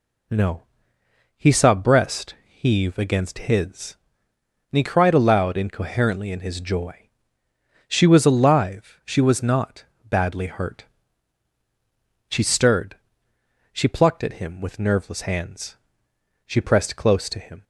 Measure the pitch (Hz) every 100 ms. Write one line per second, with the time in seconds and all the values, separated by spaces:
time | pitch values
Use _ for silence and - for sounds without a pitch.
0 | _ _ _ 110 95 85 _ _ _ _
1 | _ _ _ _ 147 131 131 95 104 131
2 | 104 - - - _ _ 127 101 92 98
3 | 98 98 92 - - 107 87 - - -
4 | _ _ _ _ _ _ _ 139 131 170
5 | 180 165 113 107 92 95 98 - 92 -
6 | 120 98 101 90 92 90 90 92 87 -
7 | _ _ _ _ _ _ _ _ _ -
8 | 175 165 143 127 135 151 95 90 _ _
9 | - - 131 120 117 131 - - _ _
10 | _ 95 90 92 92 - 90 - _ _
11 | _ _ _ _ _ _ _ _ _ _
12 | _ _ _ - 107 - 123 101 - -
13 | _ _ _ _ _ _ _ - - -
14 | 165 - 110 - 90 90 92 - 104 101
15 | - - - 90 90 95 - _ _ _
16 | _ _ _ _ _ 117 - 107 - -
17 | 113 98 - 98 - 95